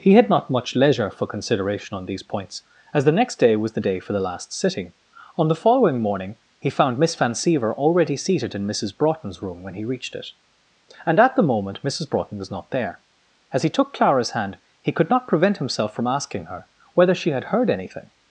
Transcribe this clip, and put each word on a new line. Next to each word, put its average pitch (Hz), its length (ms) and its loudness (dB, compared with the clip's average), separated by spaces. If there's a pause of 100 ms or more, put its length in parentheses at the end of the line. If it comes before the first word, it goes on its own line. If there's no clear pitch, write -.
He 190 120 8
had 214 180 8
not 156 180 2
much 123 260 -2
leisure 123 360 2
for - 160 -6
consideration 101 680 -4
on 92 120 -8
these 98 160 -8
points, - 400 -10 (280)
as 147 140 0
the 151 60 6
next 226 240 0
day 113 200 6
was 107 180 -2
the 110 140 -2
day 95 120 -2
for - 140 -8
the 98 120 -2
last 90 260 -8
sitting. 107 420 -4 (440)
On 156 100 2
the 160 140 -2
following 226 400 2
morning 98 360 -4 (200)
he 139 140 -4
found 127 260 2
Miss 160 160 2
Van - 200 0
Siever 135 420 0
already 151 420 0
seated 131 380 -2
in 101 100 -4
Missus 104 260 -4
Broughton's 151 520 -4
room 87 180 -10
when 92 140 -12
he 107 100 -8
reached 120 300 -8
it. 98 160 -12 (760)
And 170 140 2
at 254 160 4
the 247 80 4
moment 104 400 -2
Missus 143 240 -4
Broughton 101 320 -4
was 95 100 -10
not 92 220 -10
there. 110 280 -4 (540)
As 135 80 0
he 160 80 0
took 269 240 0
Clara's 143 380 2
hand, 98 260 -6 (240)
he - 100 -2
could 165 200 0
not 247 160 0
prevent 185 320 2
himself 120 340 -4
from 120 140 -2
asking 123 380 -4
her 90 200 -14 (300)
whether 180 180 6
she 170 160 -2
had 131 240 -4
heard 226 160 2
anything? 95 400 -6 (220)